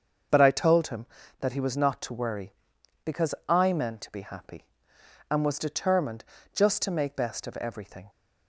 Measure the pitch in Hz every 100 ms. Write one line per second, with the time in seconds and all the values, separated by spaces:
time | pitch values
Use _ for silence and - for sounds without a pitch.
0 | _ _ _ 143 139 - 165 170 160 110
1 | 117 - - _ 131 127 131 127 143 131
2 | - 117 120 107 92 _ _ _ _ _
3 | - 151 165 - - 175 185 175 120 113
4 | - 101 101 95 - 82 _ _ _ _
5 | - - _ 151 151 143 151 - 190 185
6 | 135 113 - - - - 208 - - 170
7 | 143 - 120 - - 110 117 110 101 -
8 | 98 _ _ _